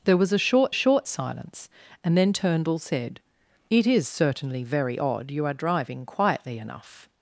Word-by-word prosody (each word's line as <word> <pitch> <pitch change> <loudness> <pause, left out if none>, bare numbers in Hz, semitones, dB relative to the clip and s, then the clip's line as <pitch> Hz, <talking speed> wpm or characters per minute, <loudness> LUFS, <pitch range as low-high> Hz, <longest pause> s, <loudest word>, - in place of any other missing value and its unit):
There 185 -2 +5
was 195 +2 +2
a 205 - +4
short 255 +6 +4
short 270 +1 +3
silence, - - -8 0.3
and 170 -1 +2
then 190 +2 +5
Turnbull 165 -4 0
said: 125 -6 -6 0.5
"It 230 +1 +4
is 245 -4 +3
certainly 135 -4 -2
very 125 -1 -2
odd, 130 -1 -3
you 150 +1 -3
are 145 - -1
driving 135 -5 -3
quietly 185 - -1
enough." 110 0 -15
160 Hz, 165 wpm, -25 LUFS, 130-195 Hz, 0.5 s, There